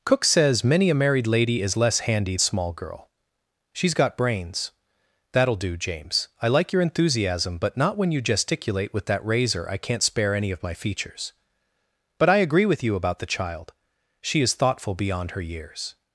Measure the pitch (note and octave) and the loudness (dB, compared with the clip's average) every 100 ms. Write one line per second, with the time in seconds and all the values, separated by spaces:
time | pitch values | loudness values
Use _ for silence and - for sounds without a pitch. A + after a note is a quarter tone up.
0 | - C4+ - F3+ D3 A#2+ A#2 E3 F#3+ C#3+ | 2 2 4 4 4 2 2 4 4 2
1 | C#3 C3+ A2+ A2+ A#2 A#2 G2 A2 A#2 - | 2 2 2 2 2 0 -2 0 2 0
2 | - G#2+ F#2+ F#2 - G2 F2 E2 E2+ - | 0 0 0 -2 -2 -2 -4 -8 -12 -12
3 | - _ _ _ _ _ _ - F3+ D#3+ | -18 _ _ _ _ _ _ -4 0 2
4 | C3+ - B2 G#2 E2+ - - _ _ _ | 0 2 -2 -2 -6 -8 -10 _ _ _
5 | _ _ _ B2+ B2+ G#2 F#2+ F2 - D#2+ | _ _ _ 2 2 2 -2 -4 -6 -8
6 | D#2 - - _ A#2 C#3 F#3 F#3+ E3+ - | -4 -6 -6 _ 2 2 2 0 0 2
7 | E3 A#2+ F#2+ F2+ F#2 F2 G2+ - D#3 G#3 | 2 2 0 0 -4 -2 -4 0 0 0
8 | F#3 D3+ A#2+ G#2 - D#3+ - F#2+ G2+ G#2+ | 0 0 0 0 0 -4 -2 -2 -2 -4
9 | - G2 G#2+ A2+ B2 F#2 F#2 G2 - A#2 | -2 -2 0 0 0 -2 -4 -8 -4 -2
10 | - - G#2 G2+ G#2 F2+ F2 E2+ G#2+ F#2+ | -2 0 0 0 -2 -4 -6 -4 -6 -6
11 | - - - _ _ _ _ _ _ _ | -8 -10 -14 _ _ _ _ _ _ _
12 | _ _ D#3+ G3+ F3 D#3+ G#3 D#3 A#2 G2 | _ _ 4 6 4 4 4 2 2 0
13 | F2+ F2+ - - F2+ E2 E2 _ _ _ | 0 -4 -6 -4 -6 -8 -14 _ _ _
14 | _ _ - D#3 B2 - B2+ - - F#2 | _ _ -2 0 0 2 0 0 -6 -4
15 | G2+ F2+ F2 - E2 E2 D2+ - - - | -2 -2 -6 -8 -8 -10 -12 -12 -14 -14
16 | _ | _